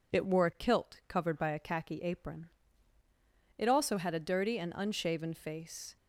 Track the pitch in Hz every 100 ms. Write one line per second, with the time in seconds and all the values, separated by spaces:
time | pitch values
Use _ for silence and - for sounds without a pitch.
0 | _ 185 190 185 170 - - 214 - -
1 | _ 185 165 156 156 151 - 165 - 156
2 | 175 175 151 160 165 _ _ _ _ _
3 | _ _ _ _ _ - 214 277 285 202
4 | 175 165 156 185 196 233 170 - 202 202
5 | 170 165 165 160 156 160 165 - - -